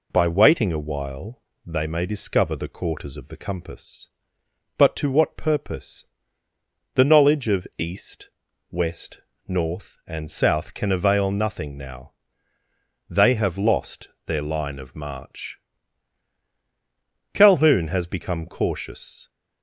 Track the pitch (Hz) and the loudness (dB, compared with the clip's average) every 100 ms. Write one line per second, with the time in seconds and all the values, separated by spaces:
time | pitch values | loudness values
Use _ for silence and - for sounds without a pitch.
0 | _ 92 87 85 113 170 104 78 76 71 | _ 0 2 6 4 6 0 -2 -4 -6
1 | 69 67 92 123 _ _ - 80 80 82 | -6 -8 -12 -14 _ _ -6 -4 -2 -2
2 | 90 107 - 120 85 76 76 - 90 78 | -2 -2 0 2 2 -2 -6 -4 -4 -4
3 | 69 71 67 76 - 95 85 64 - - | -6 -10 -12 -10 -6 -6 -8 -14 -14 -16
4 | - _ _ _ _ _ _ - 139 - | -18 _ _ _ _ _ _ 2 2 4
5 | 143 135 156 - 156 151 - 73 - - | 0 2 0 -2 -2 -2 -4 -10 -8 -12
6 | - _ _ _ _ _ _ _ _ - | -14 _ _ _ _ _ _ _ _ 2
7 | 139 156 143 151 113 98 - - 85 92 | 6 6 6 2 0 -2 -2 -8 -6 -6
8 | - - - _ _ _ _ 85 82 - | -8 -10 -16 _ _ _ _ -2 -2 -2
9 | - - _ _ - 90 82 92 - _ | -12 -14 _ _ -4 -2 0 -4 -10 _
10 | - 80 80 - 120 78 - - 101 95 | -8 -6 -2 2 2 2 -4 -6 -2 2
11 | 98 101 98 101 107 - 76 69 67 64 | 2 2 2 0 -2 -4 -8 -8 -10 -12
12 | 67 _ _ _ _ _ _ _ _ _ | -16 _ _ _ _ _ _ _ _ _
13 | _ 92 107 113 101 90 104 78 - - | _ 4 4 4 0 0 0 0 -2 -16
14 | - _ - 78 76 78 73 69 65 78 | -18 _ -4 -4 -2 -2 -4 -6 -10 -10
15 | 73 67 - - - - _ _ _ _ | -8 -8 -12 -14 -14 -14 _ _ _ _
16 | _ _ _ _ _ _ _ _ _ _ | _ _ _ _ _ _ _ _ _ _
17 | _ _ _ - 208 165 156 110 80 92 | _ _ _ 6 6 8 4 4 2 -2
18 | 85 85 - 85 82 - 98 78 - - | -2 -6 -2 -4 -4 -2 -2 -2 -8 -10
19 | - - - _ _ _ | -10 -10 -16 _ _ _